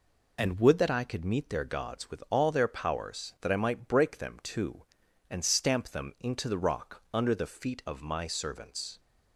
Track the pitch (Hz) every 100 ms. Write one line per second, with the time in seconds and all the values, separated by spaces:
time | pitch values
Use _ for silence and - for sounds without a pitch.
0 | _ _ _ - 104 90 120 170 170 123
1 | 123 90 87 120 - 87 65 71 117 -
2 | - - - 123 156 147 117 - 85 65
3 | 50 - - _ 90 98 113 120 - 127
4 | 151 - 65 60 - - 82 - _ _
5 | _ _ _ 92 - - 139 127 - 76
6 | 69 - 120 127 127 98 87 64 - -
7 | _ 113 120 104 85 - 127 123 - 69
8 | 76 80 85 - 78 65 - - - -
9 | _ _ _